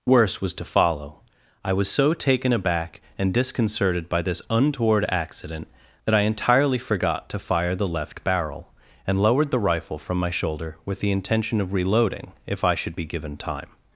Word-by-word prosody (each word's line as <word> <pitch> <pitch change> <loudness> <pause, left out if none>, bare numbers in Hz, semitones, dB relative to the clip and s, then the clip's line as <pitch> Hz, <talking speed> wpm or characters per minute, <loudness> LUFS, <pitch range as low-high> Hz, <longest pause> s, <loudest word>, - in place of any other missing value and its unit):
Worse 120 -6 +5
was 95 -3 -1
to - - -6
follow. 75 -3 +1 0.4
I 95 - 0
was 100 +1 +2
so 145 +7 +4
taken 130 -4 +2
aback 85 -7 -1 0.2
and 95 -1 +1
disconcerted 105 -8 +1
by 85 0 0
this 90 0 -2
untoward 115 -4 +3
accident 80 -2 -4 0.4
that 110 - +3
I 105 - +6
entirely 125 +5 +3
forgot 105 -6 -1
to - - -5
fire 90 +1 0
the 100 +2 -1
left 80 -4 -6
barrel, 80 -8 -2 0.3
and 95 +1 +1
lowered 130 +8 +3
the 125 - +2
rifle 85 -6 -1
from 90 +3 -4
my 90 -1 -1
shoulder 80 -1 -3
with 100 0 -5
the 100 - +1
intention 110 +3 0
of 95 -1 -4
reloading 100 +4 +1 0.2
if - - -5
I - - +5
should 85 - -4
be 85 -3 -5
given 75 -2 -7
time. - - -6
95 Hz, 180 wpm, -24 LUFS, 85-115 Hz, 0.4 s, I